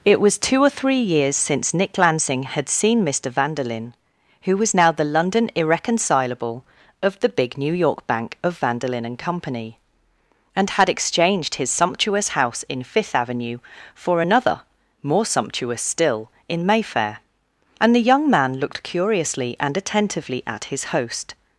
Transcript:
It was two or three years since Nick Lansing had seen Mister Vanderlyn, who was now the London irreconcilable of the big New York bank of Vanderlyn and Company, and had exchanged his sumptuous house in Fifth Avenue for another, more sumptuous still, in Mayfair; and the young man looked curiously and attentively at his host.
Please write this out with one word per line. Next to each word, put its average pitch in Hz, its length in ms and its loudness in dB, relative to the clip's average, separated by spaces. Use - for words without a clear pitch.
It 208 160 6
was 202 200 4
two 262 240 2
or 285 80 6
three 269 280 0
years 151 360 2
since - 400 -2
Nick 170 200 0
Lansing 160 480 2
had 135 240 -4
seen 220 360 2
Mister 139 260 -2
Vanderlyn, 123 640 -4
who 190 120 2
was 214 160 0
now 170 180 6
the 156 120 -2
London 180 500 0
irreconcilable 135 1120 -2
of 196 160 -2
the 247 100 2
big 127 260 -2
New 143 180 -2
York 170 340 0
bank 117 340 -4
of 175 180 -4
Vanderlyn 120 460 -2
and 120 140 -10
Company, 123 600 -8
and 196 160 -2
had 190 180 4
exchanged 190 680 0
his 131 140 -4
sumptuous 196 600 0
house 123 380 -2
in 131 140 -6
Fifth 214 320 -2
Avenue 120 460 -2
for 175 280 0
another, 196 420 2
more 165 220 0
sumptuous 120 560 -4
still, 117 500 -2
in 170 180 -4
Mayfair; 127 540 0
and 233 120 6
the 233 140 4
young 285 220 4
man 135 280 2
looked - 260 -6
curiously 175 760 -2
and 143 160 -2
attentively 196 720 -2
at 110 240 -8
his - 240 -6
host. - 400 -4